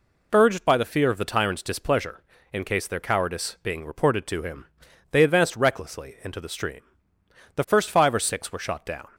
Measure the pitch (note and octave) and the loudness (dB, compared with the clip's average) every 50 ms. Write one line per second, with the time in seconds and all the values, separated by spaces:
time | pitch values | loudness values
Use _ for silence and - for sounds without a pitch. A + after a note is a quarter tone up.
0 | _ _ _ _ _ _ - G#3 A3 A#3 F#3+ F3+ _ - C3+ B2 A2+ - - D3 | _ _ _ _ _ _ 4 6 6 6 2 0 _ 2 2 2 0 0 0 2
1 | D3 C3 G#2+ F2+ G2 - - A2+ G#2+ G2+ F#2 - - - F#2+ - _ - C#3+ A#2 | 2 2 2 -2 -4 0 0 0 2 0 -2 -4 -6 -6 -6 -6 _ 0 0 0
2 | - - - - _ _ _ _ _ _ - G2+ F2+ - G#2 F#2+ - - F#2+ F2 | 0 -6 -14 -16 _ _ _ _ _ _ -8 -8 -4 -2 -2 -2 -2 -4 -8 -8
3 | - - A2+ G2 F#2 F2 F2 E2 - - - _ _ G2 E2+ D#2+ D#2+ D2+ D2+ - | -2 0 0 0 2 -2 -4 -6 -8 -8 -10 _ _ -6 -6 -6 -8 -12 -4 2
4 | - D3 A#2+ G#2 - - - E2 D#2 F2 D2 C#2 - _ _ _ - _ - _ | 2 2 2 2 -4 -4 -6 -4 -4 -6 -10 -10 -16 _ _ _ -20 _ -20 _
5 | _ _ - D3 D#3 D3 D#3+ F3+ F3 - - A2+ C3+ C3 - - E2+ - - - | _ _ 4 4 4 6 6 4 2 2 2 2 0 0 0 -2 -12 -12 -12 -12
6 | C#2+ C2+ - - - G2 F2+ F#2+ E2 - - - - E2 C#2 - _ _ _ _ | -14 -14 -16 -12 -12 -10 -10 -8 -10 -10 -6 -6 -6 -6 -6 -10 _ _ _ _
7 | _ _ _ _ _ _ _ - - _ _ - C#3 - - G#3+ G#3 - - F3 | _ _ _ _ _ _ _ -20 -20 _ _ -4 0 2 2 2 2 2 4 4
8 | D#3 C#3+ A#2 G#2 - - G#2+ - - - - F2 - - F2 D2+ _ - E2 C2+ | 4 4 4 0 0 -2 -4 -4 -8 -10 -10 -8 -6 -6 -6 -6 _ -10 -10 -10
9 | - - _ | -12 -18 _